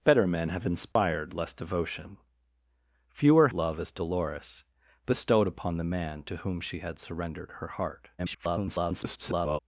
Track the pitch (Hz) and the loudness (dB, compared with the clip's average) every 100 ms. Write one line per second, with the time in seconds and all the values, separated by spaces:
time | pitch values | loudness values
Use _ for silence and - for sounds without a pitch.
0 | - 139 92 87 82 90 - 87 - 110 | 6 6 6 2 0 -2 -2 -2 0 2
1 | 95 80 78 87 82 - 82 90 82 - | 2 0 -4 -6 -6 -6 -4 -2 -2 -6
2 | 80 101 _ _ _ _ _ _ _ _ | -12 -18 _ _ _ _ _ _ _ _
3 | _ - 143 160 143 87 82 78 78 - | _ 2 6 8 6 4 0 -2 -6 -4
4 | 85 90 78 73 - - _ _ _ _ | -2 0 -2 -6 -10 -16 _ _ _ _
5 | - 123 - 113 95 - 90 85 85 90 | -2 -2 4 4 4 0 -4 -2 -2 -2
6 | 82 76 - 87 98 90 - 82 85 85 | -4 -8 -8 -6 -4 -4 -6 -8 -8 -8
7 | - 85 85 80 80 - 87 - 87 65 | -8 -6 -6 -6 -12 -10 -10 -4 -4 -6
8 | - - 87 - 85 85 95 87 87 90 | -20 -8 -8 -4 -2 -2 -2 -2 -2 -2
9 | - - - 87 85 76 | -6 -6 -2 -2 0 -2